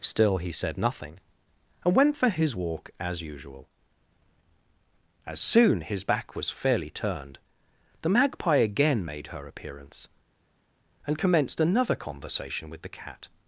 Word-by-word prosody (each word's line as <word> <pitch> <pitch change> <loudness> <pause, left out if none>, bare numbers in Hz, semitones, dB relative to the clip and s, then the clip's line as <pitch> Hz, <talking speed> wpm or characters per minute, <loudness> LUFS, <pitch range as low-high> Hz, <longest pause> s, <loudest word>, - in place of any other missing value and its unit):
Still 105 -4 +3
he 90 0 -6
said 80 - -1
nothing, 75 +4 -4 0.7
and 180 +1 +3
went 290 +2 +5
for 250 - +3
his 160 - 0
walk 85 -5 -6
as 90 0 -4
usual. 70 -4 -13 1.6
As 80 0 -4
soon 230 - +6
his 100 -3 -5
back - - -2
was - - -1
fairly - - -1
turned, 70 -1 -5 0.6
the 160 - -1
magpie 200 - +3
again 115 - +2
made 75 -2 -9
her - - -11
appearance, 70 0 -12 1.0
and 150 +1 -1
commenced 165 -6 +1
another 195 +10 +2
conversation 75 +2 -5
with 80 - -14
the - - -11
cat. - - -14
100 Hz, 140 wpm, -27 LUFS, -, 1.6 s, soon